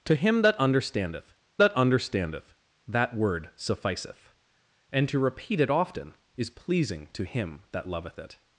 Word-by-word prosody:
To 160 - +5
him 220 +8 +4
that 215 0 +7
understandeth 130 -9 0 0.2
that 205 0 +8
understandeth, 125 -10 +1 0.3
that 120 0 +1
word 95 -7 -1
sufficeth, - - -5 0.6
and 135 +1 +3
to 140 0 0
repeat 135 - -1
it 140 -1 +4
often 180 +5 -1 0.2
is 120 -2 -4
pleasing 120 - -2
to 100 - -6
him 90 - -6
that - - -7
loveth 85 -2 -8
it. - - -15
130 Hz, 145 wpm, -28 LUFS, 100-150 Hz, 0.6 s, that